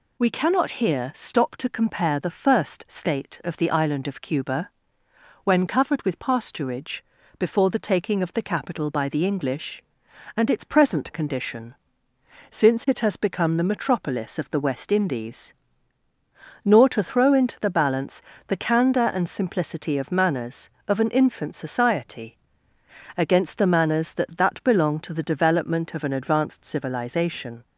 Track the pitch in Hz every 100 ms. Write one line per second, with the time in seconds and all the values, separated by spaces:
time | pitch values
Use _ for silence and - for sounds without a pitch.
0 | _ _ 240 - 320 381 - - 220 139
1 | 127 - - 240 240 - 254 - 226 -
2 | 170 143 170 - 277 247 143 - - -
3 | - 139 - - - - 165 160 156 143
4 | 135 - - 147 131 135 185 _ _ _
5 | _ _ - _ - 185 180 254 277 285
6 | 202 - - 254 - - 135 123 151 -
7 | _ _ _ _ 185 - 190 214 - 185
8 | - 202 185 - - 165 - 165 151 147
9 | 139 147 185 196 135 143 - - _ _
10 | _ - - - 226 269 - 302 294 151
11 | - - 151 131 - 120 117 - _ _
12 | _ _ _ - - - 226 233 - -
13 | 220 - 196 - 165 165 180 208 - 240
14 | - 123 110 - - 151 139 123 - 208
15 | 196 123 110 - - _ _ _ _ _
16 | _ _ _ _ - - 202 214 262 -
17 | 185 247 269 269 247 - 202 175 143 131
18 | 139 - - - - 185 - 233 254 254
19 | 233 190 175 - 185 - 170 165 - 143
20 | 135 180 185 131 120 - - _ - 196
21 | 226 262 262 - 151 - 160 - 240 170
22 | - - 113 _ _ _ _ _ _ -
23 | - - 165 185 180 - 190 170 160 156
24 | 160 - - 170 180 - - 214 151 151
25 | - 160 156 147 160 170 - 165 165 151
26 | 143 135 131 156 151 - - 147 131 127
27 | 120 170 170 - 120 117 _